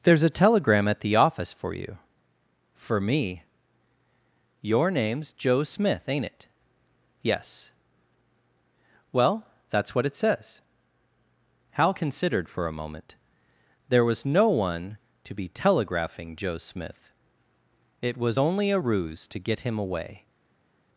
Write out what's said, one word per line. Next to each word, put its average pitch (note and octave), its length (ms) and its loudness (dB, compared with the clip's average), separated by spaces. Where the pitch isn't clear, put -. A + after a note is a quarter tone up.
"There's E3 200 6
a E3 60 4
telegram C#3 580 4
at G#2 140 0
the G#2 140 0
office A#2 380 2
for F2+ 220 -8
you." F#2 240 -10
"For - 260 -2
me?" G2+ 440 -2
"Your A#2 300 2
name's C#3 420 -2
Joe C3 320 0
Smith, D#3+ 460 -2
ain't C#3 160 -2
it?" - 220 -16
"Yes." - 500 -4
"Well, D3+ 360 2
that's - 240 -2
what B2+ 140 0
it C#3 80 -6
says." - 460 -2
Hal E3+ 220 2
considered C#3+ 580 -2
for F2 180 -4
a D#2+ 60 -4
moment. D#2 440 -12
There B2 160 4
was A#2 200 0
no E3+ 220 4
one G2 520 -2
to A2 100 -12
be F#2+ 140 -8
telegraphing E2+ 880 0
Joe E2+ 220 -4
Smith. - 520 -12
It B2 160 -4
was A#2+ 220 0
only F#3+ 340 0
a G3 80 0
ruse G2+ 520 -2
to - 100 -10
get G#2+ 220 -4
him A2+ 180 -4
away. F#2 460 -6